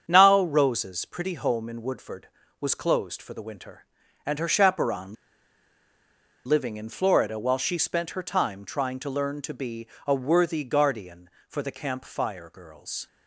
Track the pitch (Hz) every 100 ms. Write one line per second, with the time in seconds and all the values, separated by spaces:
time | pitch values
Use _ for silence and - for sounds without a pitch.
0 | - 180 196 196 180 147 139 117 95 90
1 | - - 180 151 135 117 113 117 117 127
2 | - 95 - _ _ _ 143 - 170 139
3 | 95 - - 113 107 104 107 95 _ _
4 | _ _ - 147 160 - 196 180 127 95
5 | 95 104 _ _ _ _ _ _ _ _
6 | _ _ _ _ 127 147 127 107 113 -
7 | 190 165 107 110 117 131 - 175 - 170
8 | 170 190 175 190 127 98 101 147 131 127
9 | 143 135 143 147 139 127 127 113 113 -
10 | - 139 127 175 170 156 131 143 147 113
11 | 90 87 87 _ _ 147 131 - 143 127
12 | - - 117 95 85 - 85 76 - -
13 | - _